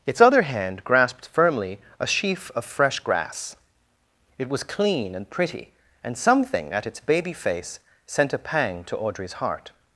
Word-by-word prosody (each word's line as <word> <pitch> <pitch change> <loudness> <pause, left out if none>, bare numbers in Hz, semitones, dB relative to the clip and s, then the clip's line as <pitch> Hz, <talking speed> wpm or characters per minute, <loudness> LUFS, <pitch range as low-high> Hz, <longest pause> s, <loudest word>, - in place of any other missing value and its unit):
Its - - -3
other 250 +3 +10
hand 100 - -5
grasped 125 +1 +3
firmly 120 - +2 0.2
a - - -3
sheaf 190 -3 0
of 115 - -3
fresh 140 -1 +2
grass. - - -3 0.8
It 130 -1 -6
was 140 -1 -3
clean 195 - -1
and 95 +1 -10
pretty, 180 -2 -4 0.3
and 120 - -7
something 250 - +2
at 105 +2 -2
its 115 - -9
baby 175 +4 0
face 85 - -5 0.3
sent 145 -2 +1
a - - +1
pang 125 - -2
to - - -6
Audrey's 100 -4 -6
heart. - - -6
130 Hz, 165 wpm, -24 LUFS, -, 0.8 s, other